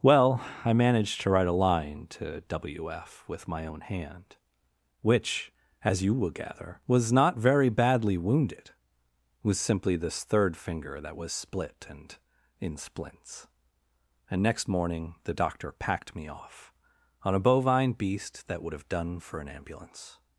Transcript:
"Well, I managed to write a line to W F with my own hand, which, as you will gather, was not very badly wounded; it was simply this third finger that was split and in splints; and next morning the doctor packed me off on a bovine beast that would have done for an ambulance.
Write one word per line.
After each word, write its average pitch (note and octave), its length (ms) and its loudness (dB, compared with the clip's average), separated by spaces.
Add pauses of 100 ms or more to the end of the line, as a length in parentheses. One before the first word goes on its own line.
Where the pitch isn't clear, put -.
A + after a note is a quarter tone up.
"Well, C3 400 8 (220)
I A#2 80 4
managed A#2 480 4
to - 80 2
write F#2+ 160 6
a F2+ 60 2
line E2 560 2
to - 340 -10
W D#2+ 500 -8
F - 360 -14
with - 200 -10
my D#2+ 200 -6
own D#2 160 -10
hand, E2+ 560 -10 (640)
which, - 500 0 (320)
as F#2+ 180 0
you G2+ 120 2
will G#2+ 160 0
gather, - 580 -12
was A#2+ 240 4
not C#3+ 240 6
very C3 320 4
badly A2+ 480 2
wounded; G2+ 540 -2
it - 20 -20 (720)
was G2+ 160 2
simply F#2+ 360 0
this E2 280 -6
third G2+ 320 2
finger D2+ 460 -8
that D#2 160 -12
was E2 160 -8
split - 560 -8
and D2+ 280 -18 (420)
in D2+ 180 -6
splints; - 720 -14 (800)
and F#2 120 0
next A2+ 280 0
morning E2+ 540 -2
the - 100 -4
doctor E2 360 -4
packed - 460 -6
me D2+ 120 -10
off - 440 -18 (520)
on F#2+ 100 2
a G2 60 2
bovine B2+ 520 4
beast - 560 -6
that F2 140 -6
would E2 100 -8
have D2+ 160 -14
done E2+ 320 -4
for - 200 -12
an D2 100 -12
ambulance. - 720 -18 (160)